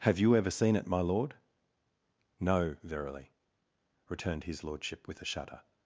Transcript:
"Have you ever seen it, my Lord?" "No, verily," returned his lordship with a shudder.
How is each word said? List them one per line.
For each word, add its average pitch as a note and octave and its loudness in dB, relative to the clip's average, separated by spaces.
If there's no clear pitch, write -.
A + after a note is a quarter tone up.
"Have G2+ 6
you A2 6
ever G2 2
seen A2 2
it, - -2
my F2+ 2
Lord?" G2 -2
"No, F2 2
verily," C#2+ -8
returned E2+ -4
his D#2 -8
lordship D2+ -10
with D#2 -12
a F2 -16
shudder. C2+ -10